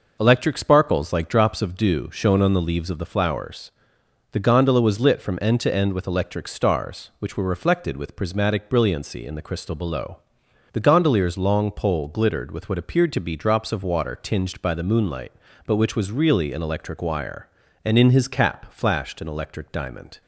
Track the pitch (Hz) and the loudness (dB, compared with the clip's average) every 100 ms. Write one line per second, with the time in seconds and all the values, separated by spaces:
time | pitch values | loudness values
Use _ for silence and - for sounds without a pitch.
0 | _ _ 110 127 156 - - 147 151 78 | _ _ 4 4 2 -4 4 4 6 0
1 | 73 85 82 113 107 - 92 90 107 78 | 0 -2 0 2 2 0 -6 0 2 2
2 | - - 110 98 98 92 82 85 85 78 | -2 0 2 4 4 2 0 -2 -4 -6
3 | 85 104 87 64 50 - - _ _ _ | -4 -2 0 -2 -8 -14 -20 _ _ _
4 | _ _ _ 107 98 123 135 123 113 104 | _ _ _ -2 4 4 6 6 4 4
5 | 135 - - 90 107 120 - 98 98 92 | 2 2 -2 -2 0 0 0 0 0 -2
6 | 95 90 87 87 - - 113 73 - - | -2 -4 -4 -8 -12 -2 0 0 -4 -12
7 | - _ 104 - 92 87 170 175 - 65 | -20 _ -8 -4 -2 -2 0 0 -2 -6
8 | 71 - 90 98 104 104 - 123 110 78 | -10 -6 -6 0 0 0 0 2 2 0
9 | 71 62 58 76 - 87 - 78 85 78 | -6 -10 -8 -10 -8 -10 -8 -6 -4 -4
10 | - 90 _ _ _ _ _ 117 147 165 | -6 -14 _ _ _ _ _ 0 4 4
11 | 160 113 90 90 95 104 104 - 104 85 | 4 2 2 0 0 0 0 -2 -2 -2
12 | 73 107 110 71 64 82 - 90 - 170 | -4 0 0 0 -6 -10 -6 -6 -4 0
13 | 170 117 87 78 107 110 - 101 95 85 | 0 -2 -6 -4 0 0 -2 -6 -2 -2
14 | 67 62 - 104 92 - 90 82 90 113 | -4 -8 -4 -2 -2 -4 -4 -2 0 0
15 | 101 65 60 _ _ - - 107 110 - | 0 -4 -12 _ _ -16 -4 0 0 0
16 | 95 120 160 107 73 67 80 78 - 78 | -4 0 2 2 0 -4 -4 -6 -8 -6
17 | 85 76 57 50 - _ _ _ 110 113 | -4 -4 -6 -12 -18 _ _ _ 0 4
18 | 123 131 127 - 107 - - - 113 80 | 6 4 2 0 -2 -2 -20 -4 -2 0
19 | 69 - 82 76 73 - 76 82 65 52 | -4 -12 -8 -8 -8 -10 -10 -8 -8 -12
20 | - - | -18 -20